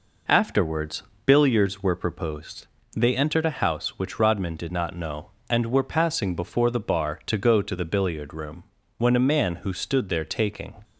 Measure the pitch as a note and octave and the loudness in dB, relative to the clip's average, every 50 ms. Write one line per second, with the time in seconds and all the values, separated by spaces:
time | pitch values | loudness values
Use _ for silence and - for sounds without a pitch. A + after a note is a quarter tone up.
0 | _ _ _ _ _ - - F3 A3 - - G#2 F2+ D#2 D#2+ D#2 D2+ - - - | _ _ _ _ _ 2 2 2 2 2 0 0 0 0 -2 -4 -4 -4 -8 -12
1 | - - _ _ _ - C#3 D3 D3 C#3 A#2 G#2+ G2+ F#2+ - - F#2+ F#2+ F2 - | -14 -16 _ _ _ 4 6 6 6 4 4 4 2 2 0 -2 0 0 0 0
2 | - F2 D#2+ - E2+ D#2+ D2+ D2+ D2+ - - - - _ _ _ _ _ - A2 | -2 -6 -4 -2 -4 -4 -4 -6 -10 -14 -18 -18 -20 _ _ _ _ _ -2 0
3 | A2+ B2 A2+ A#2+ C#3+ D3+ - D#3+ D#3 D#3+ C#3 - - F2 D#2+ D#2 - - - - | 2 2 2 2 -2 0 0 0 0 0 -2 0 0 0 0 -2 -6 -10 -4 -4
4 | F#2 - - - A2+ G#2+ A2 G#2 F#2 E2+ E2 E2 F2 D#2+ F2 F2 E2+ - - F2 | -6 -6 0 2 2 2 2 2 -2 -4 -4 -6 -6 -4 -2 -2 -2 -2 -4 -6
5 | E2 D#2 D2 D2 - - _ _ _ _ A#2 A#2+ A#2 A#2 B2 C3+ C3 - - D#3+ | -4 -4 -4 -6 -10 -12 _ _ _ _ 0 0 0 2 0 0 0 0 0 0
6 | E3 E3 - - G#2+ F#2+ F2 E2+ E2+ - - B2 A#2+ A#2+ A#2+ A#2+ G#2 - F2+ E2 | 0 0 0 -2 -2 -2 -2 -2 -6 -4 0 0 0 2 0 -2 -2 0 -2 0
7 | D#2 D2+ D2+ - - - - G2+ G#2 A#2+ A2+ G#2 F#2+ - F#2+ F2 F2+ D#2+ - G2+ | 0 -2 -6 -8 -6 -4 -4 0 2 4 4 4 2 0 -4 -4 -2 -2 0 0
8 | G2 F2+ D#2+ D2+ D2 C#2+ - D#2+ D2+ D2+ D2+ E2 - _ _ _ _ _ _ _ | 0 0 -2 -4 -8 -8 -8 -8 -8 -8 -10 -14 -16 _ _ _ _ _ _ _
9 | A#2 A#2+ B2 B2 B2+ C#3 D3+ D3+ A2+ F2+ F2 D#2+ - G2 F#2 - - - - C3+ | 2 4 4 4 4 4 2 2 2 0 -2 -2 -4 -6 -4 -4 -4 -2 -2 -2
10 | A2 F#2 F2+ D#2+ D#2 - - - A2 G#2+ - - E2 E2+ - - - _ _ | 0 0 -2 -2 -2 -4 -2 -2 -2 -2 -2 -8 -12 -12 -14 -16 -20 _ _